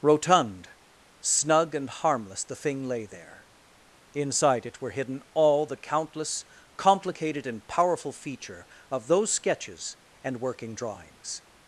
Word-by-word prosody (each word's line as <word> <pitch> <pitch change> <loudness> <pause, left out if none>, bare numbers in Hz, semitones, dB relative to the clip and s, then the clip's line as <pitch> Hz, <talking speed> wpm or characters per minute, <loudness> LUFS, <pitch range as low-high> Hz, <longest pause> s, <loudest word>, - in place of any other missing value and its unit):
Rotund, 150 - +5 0.5
snug, 155 +1 +5
and 140 -3 -3
harmless 115 - -1
the - - -10
thing 140 -3 -3
lay 125 -4 -4
there. 105 - -19 0.7
Inside 140 -3 +3
it 120 - -12
were 130 - -5
hidden 135 +1 -6
all 150 -1 +5
the 135 - -7
countless, 155 +2 -3 0.3
complicated, 180 -7 +2
and 110 -4 -8
powerful 170 -5 +1
feature 135 -2 -11 0.3
of 130 +3 -5
those 205 +5 +4
sketches - - -2 0.3
and 130 -2 -5
working 120 -2 -6
drawings. 105 -7 -9
140 Hz, 130 wpm, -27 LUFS, 125-155 Hz, 0.7 s, Rotund